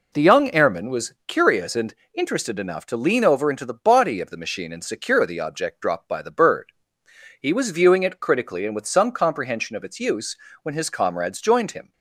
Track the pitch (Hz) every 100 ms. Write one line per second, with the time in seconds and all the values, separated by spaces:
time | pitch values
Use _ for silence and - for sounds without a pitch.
0 | _ 147 156 269 277 156 143 85 110 123
1 | 117 _ - 311 339 110 85 120 113 _
2 | _ - 359 208 - 101 95 80 - 117
3 | 143 240 208 135 147 135 123 117 208 247
4 | 208 98 82 85 82 - 82 85 - -
5 | - 254 90 85 78 73 87 _ 95 85
6 | _ 78 78 - 160 80 - _ _ _
7 | _ _ - _ 135 208 247 165 180 190
8 | 185 - - 127 113 87 101 107 - 175
9 | 226 247 165 151 127 113 - 104 95 -
10 | 123 113 - - - - 156 147 156 -
11 | 95 87 87 98 214 240 202 - - _